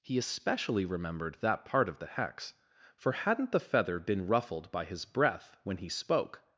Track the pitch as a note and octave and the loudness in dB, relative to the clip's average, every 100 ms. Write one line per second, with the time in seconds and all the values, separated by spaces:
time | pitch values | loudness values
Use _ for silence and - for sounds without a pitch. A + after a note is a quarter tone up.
0 | - B2+ - - - B3+ - G#2+ F#2 F2+ | 0 0 0 -4 -2 0 2 0 0 -2
1 | E2+ E2 E2 - A2 G2+ - C#3 G2 D2+ | -2 -4 -6 0 0 0 2 2 2 -2
2 | D#2 - F#2+ - - _ _ _ - _ | -8 -4 -4 -6 -14 _ _ _ -20 _
3 | C3+ - - A3+ C4 F3 - A#2+ F2+ F2 | -2 0 0 0 2 0 2 2 2 0
4 | E2 G2 F2+ A#2 - E2 D#2 F2 E2+ F#2 | 0 0 4 2 2 -8 -4 -6 -4 -8
5 | - B2+ C#3+ E2+ - - G2 F#2 F2 - | -6 2 2 0 -14 -12 -6 -6 -6 -8
6 | - D#3+ - - _ | 0 0 0 -10 _